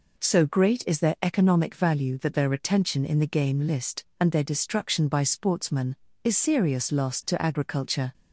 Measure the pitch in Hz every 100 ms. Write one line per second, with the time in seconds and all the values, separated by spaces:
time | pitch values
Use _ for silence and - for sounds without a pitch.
0 | _ _ - 185 151 196 190 247 - 160
1 | 156 165 180 - 185 175 156 - 170 147
2 | 131 131 151 - 139 135 - 196 180 139
3 | 135 151 151 156 139 139 151 139 - -
4 | - _ 175 156 143 147 - 214 - -
5 | 151 147 143 - 202 175 - 143 127 139
6 | - _ 233 - - 302 170 131 - 143
7 | 135 127 - 175 160 151 143 143 135 -
8 | 131 - _